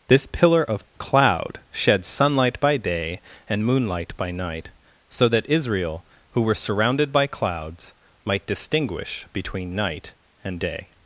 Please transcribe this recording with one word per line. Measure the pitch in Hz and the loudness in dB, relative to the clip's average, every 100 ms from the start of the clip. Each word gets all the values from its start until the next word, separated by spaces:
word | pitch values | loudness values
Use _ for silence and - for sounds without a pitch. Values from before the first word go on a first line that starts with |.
| - | 6
This | 135 - | 4 4
pillar | - 175 165 | 2 4 4
of | 151 104 - _ | 0 -4 -6 _
cloud | - 139 131 87 - - _ | 2 4 4 2 -4 -12 _
shed | - - 101 | 0 4 4
sunlight | - - 143 139 127 - | 0 2 2 4 0 2
by | 143 143 | 0 0
day | 95 85 80 87 - - - | -2 -2 -4 -8 -12 -20 -6
and | 104 | -2
moonlight | 110 131 113 87 85 - | 2 2 0 -4 -6 -6
by | 90 | -6
night, | 90 90 80 - - _ _ _ | -4 -6 -6 -12 -20 _ _ _
so | - 120 | 0 2
that | 113 107 | 2 2
Israel, | 160 127 98 85 80 - _ _ | -2 0 -2 -2 -6 -12 _ _
who | 123 | 0
were | 113 | 0
surrounded | 107 - 101 113 135 147 | 0 0 0 2 2 0
by | 139 139 | 2 0
clouds, | - 101 85 78 85 - _ _ _ | -2 -4 -2 -8 -12 -16 _ _ _
might | 104 101 - | -4 -4 -2
distinguish | 98 - 156 131 80 - - - | -6 -2 -2 -2 -6 -8 -12 -8
between | 101 - 98 90 | -8 -6 -6 -4
night | 92 98 76 - - _ _ | -2 -2 -4 -12 -20 _ _
and | 98 87 | -10 -4
day. | 87 78 - _ | -4 -6 -12 _